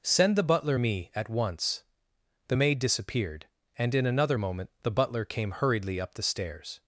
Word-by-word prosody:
"Send 190 +4 +6
the 205 - +4
butler 150 -5 +2
me 105 -8 -1
at 105 0 -4
once." 110 -7 -1 0.7
The 125 - +1
maid 140 +2 +4
disappeared, 100 -8 -1 0.3
and 120 +2 0
in 130 -1 +3
another 140 +2 +2
moment 95 -3 -4
the 120 - -1
butler 120 -1 +1
came 105 -2 -4
hurriedly 100 -9 0
up 95 - -7
the - - -9
stairs. - - -3
120 Hz, 175 wpm, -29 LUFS, 100-135 Hz, 0.7 s, Send